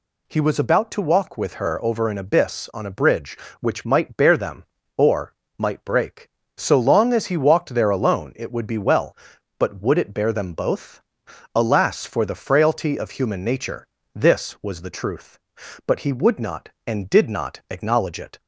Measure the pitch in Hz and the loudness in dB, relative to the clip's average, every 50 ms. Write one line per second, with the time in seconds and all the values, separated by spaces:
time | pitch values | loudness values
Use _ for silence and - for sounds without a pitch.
0 | _ _ _ _ _ _ - 156 147 156 147 - 135 110 160 190 226 - - - | _ _ _ _ _ _ -2 0 0 2 2 0 2 2 2 2 2 -2 -6 -4
1 | 180 147 165 196 190 - - 120 104 92 - - 101 85 80 80 113 117 117 113 | 0 2 2 2 2 -2 -6 -6 -6 -6 -4 -4 -4 -4 -4 -2 -2 -2 0 0
2 | 113 110 104 101 98 98 - 165 110 - - - - - - 110 107 101 95 - | -2 -2 -2 -4 -4 0 2 2 2 0 -4 -12 -14 -12 -12 -10 -10 -10 -4 0
3 | 139 156 117 85 73 - - - - - - _ - 117 110 - - 117 127 160 | 2 2 2 2 -2 -10 -16 -16 -18 -20 -16 _ -4 -4 -4 -4 -2 0 0 0
4 | - - - - 135 160 175 123 101 82 73 - - _ _ _ _ _ _ - | 0 -2 0 2 4 4 4 2 0 -8 -8 -12 -20 _ _ _ _ _ _ 2
5 | 143 147 95 76 76 - _ _ _ _ _ - 107 107 104 - _ - 104 123 | 4 4 4 2 -2 -8 _ _ _ _ _ -4 -4 -4 -4 -4 _ 0 0 0
6 | 101 80 _ - - _ _ _ _ _ _ - - - 156 131 113 123 151 196 | 0 -2 _ -20 -20 _ _ _ _ _ _ -12 2 2 4 4 6 6 6 6
7 | 233 247 247 226 - - 185 160 131 143 160 170 - - 123 117 110 104 101 92 | 4 4 0 -2 -2 -2 -4 2 4 4 4 4 2 -2 0 2 2 2 2 2
8 | 110 170 170 98 78 67 - - 117 - 123 120 110 101 113 107 95 123 160 110 | 2 2 0 0 -4 -10 -10 -10 -10 -6 -6 -6 -4 -4 -4 -2 2 2 2 2
9 | 73 65 _ - - - - _ _ _ _ _ 120 101 95 95 98 120 151 170 | 0 -4 _ -20 -20 -20 -20 _ _ _ _ _ -2 -2 -2 -4 0 0 2 0
10 | - - 101 107 104 113 107 110 98 90 82 - 90 113 185 - - - - - | 0 -4 -4 -2 -2 -2 -2 -2 -6 -6 -6 -4 -2 -4 -4 -4 -8 -20 -20 -20
11 | _ _ _ _ _ - - - - _ _ 117 120 113 135 165 185 170 - - | _ _ _ _ _ -20 -20 -20 -20 _ _ 0 2 4 4 2 2 0 -4 -8
12 | - - - 120 110 92 95 - - - 135 147 151 156 156 - - 151 143 - | -14 -6 -2 -2 -2 -2 -4 -10 -2 2 4 4 4 2 0 -2 -4 -4 -4 -4
13 | 104 101 - - 135 113 104 90 90 113 131 131 - - 73 - - _ _ _ | -6 -8 -4 -4 -4 -4 -4 -4 -2 -4 -4 -4 -4 -8 -10 -12 -14 _ _ _
14 | _ _ _ 107 117 170 123 - - - - _ - 104 92 82 87 92 - - | _ _ _ 2 4 4 4 4 -2 -12 -14 _ -8 -8 -8 -6 -10 -12 -10 -6
15 | - 107 87 - - _ _ _ _ _ _ - - - - - _ - 123 - | -6 -6 -6 -8 -14 _ _ _ _ _ _ -20 -20 -20 -20 -10 _ -2 -2 0
16 | - 143 131 120 151 233 220 - 117 95 82 - _ - _ _ _ - 113 104 | 0 -4 -2 2 0 0 0 0 -6 -6 -6 -8 _ -18 _ _ _ -6 -4 -4
17 | 101 98 - 208 185 117 107 87 71 67 - - _ _ - 87 - 107 117 120 | -2 4 4 4 4 4 -2 -4 -4 -6 -8 -14 _ _ -10 -8 -2 0 0 0
18 | 98 87 82 - 76 - - _ _ | 0 -2 -6 -10 -14 -14 -18 _ _